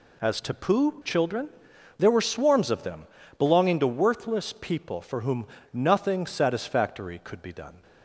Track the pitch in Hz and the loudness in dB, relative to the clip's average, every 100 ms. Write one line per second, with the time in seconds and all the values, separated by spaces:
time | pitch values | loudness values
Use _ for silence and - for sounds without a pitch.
0 | _ _ 110 104 - 117 - 214 294 - | _ _ -4 -2 -8 -6 0 2 2 -2
1 | - 170 170 214 302 - - - - - | -4 -2 0 -4 -8 -14 -20 -20 -20 2
2 | 196 233 - - 294 277 120 107 92 80 | 4 4 0 2 4 4 2 -2 -4 -12
3 | 76 - - _ 143 170 185 165 135 120 | -18 -20 -20 _ 4 6 4 2 0 2
4 | 208 233 226 220 - - - 165 - 90 | 0 0 -4 -4 -6 -12 -6 -6 -4 -10
5 | - 120 120 123 110 - - 120 143 196 | -6 -6 -4 -4 -6 -16 -12 -2 2 2
6 | 202 185 170 - 135 120 - 127 104 - | 0 -4 -4 0 0 0 -2 -2 -2 -4
7 | 92 87 - 92 90 82 73 87 _ _ | -12 -12 -14 -14 -12 -14 -16 -18 _ _